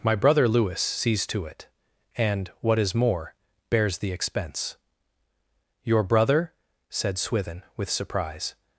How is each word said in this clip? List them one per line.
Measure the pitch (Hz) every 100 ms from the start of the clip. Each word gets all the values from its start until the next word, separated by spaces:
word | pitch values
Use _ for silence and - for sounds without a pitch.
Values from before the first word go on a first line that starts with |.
'My | 110
brother | 107 135 151 120
Louis | 117 101 90
sees | - - 120 104 -
to | 107 78
it, | - - _ _ _ _ -
and, | 110 101 92 _
what | 113 113
is | 101 107
more, | 123 87 78 _ _ _ _
bears | 113 107 -
the | 98
expense.' | 90 - 107 82 - - - _ _ _ _ _ _ _ _ _ _
'Your | - 110
brother?' | 95 113 113 147 170 _ _ _ _
said | - 104 98
Swithin, | - 113 90 87 - -
with | 98
surprise. | - 98 98 80 78 - - _